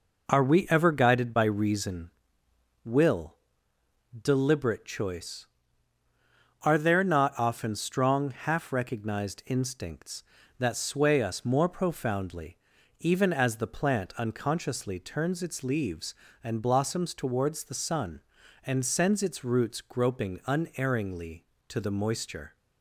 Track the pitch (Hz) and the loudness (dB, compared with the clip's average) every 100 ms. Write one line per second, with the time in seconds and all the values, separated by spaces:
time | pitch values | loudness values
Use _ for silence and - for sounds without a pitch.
0 | _ _ - 139 131 170 - 160 170 147 | _ _ 0 2 6 4 4 4 4 6
1 | 123 123 120 113 110 104 107 104 98 87 | 4 6 2 2 2 2 0 0 -4 -8
2 | 82 _ _ _ _ _ _ _ 113 127 | -12 _ _ _ _ _ _ _ 0 4
3 | 165 95 80 _ _ _ _ _ _ _ | 4 2 -6 _ _ _ _ _ _ _
4 | _ 113 143 139 135 151 131 101 - - | _ -4 2 2 4 2 2 -2 -8 -6
5 | 101 - - - - _ _ _ _ _ | -4 -4 -10 -16 -18 _ _ _ _ _
6 | _ _ _ _ _ _ 156 156 160 175 | _ _ _ _ _ _ 2 2 4 4
7 | 190 147 139 - 117 113 113 104 - - | 4 4 2 2 0 0 -6 -6 -4 0
8 | 131 139 143 127 - 165 - 131 120 110 | 2 2 -2 -6 -4 -4 -2 -4 -4 -6
9 | 107 104 101 - - 127 127 - 87 76 | -4 -4 -4 -8 -4 -2 -2 -6 -10 -10
10 | - - _ _ _ _ 123 107 - 143 | -14 -16 _ _ _ _ -2 -2 -6 2
11 | 147 147 101 - 120 131 175 - 185 156 | 4 4 2 -2 0 2 2 0 -4 -2
12 | 120 101 92 85 78 - _ _ _ _ | -2 -2 -4 -8 -12 -16 _ _ _ _
13 | 160 180 196 151 123 110 113 - 143 120 | 0 2 2 4 2 0 -6 -2 0 0
14 | 92 - 113 - 143 170 - 123 - 92 | -2 -4 -4 -2 -2 -2 -2 -6 -6 -8
15 | - 151 170 180 175 - 127 151 120 80 | -6 -4 -2 -4 -6 -6 -4 -2 -2 -6
16 | - - - _ 117 113 120 131 139 180 | -10 -14 -20 _ -6 -4 2 2 2 -4
17 | 175 - 135 123 143 160 - 135 - 165 | -4 -4 -4 0 -2 -4 -10 -8 -4 -2
18 | 98 76 _ _ - _ - 131 127 - | -4 -8 _ _ -20 _ -4 -2 0 2
19 | 180 208 190 - 123 123 113 - _ - | 2 2 -2 -4 0 2 2 -4 _ 0
20 | 123 123 101 90 - 143 165 - 135 120 | 0 0 -6 -4 -2 -2 -2 -4 -2 0
21 | 98 90 82 80 _ _ _ 120 104 101 | -2 -6 -10 -12 _ _ _ -4 -2 0
22 | 107 113 - 78 73 _ _ _ | 0 -2 -6 -12 -14 _ _ _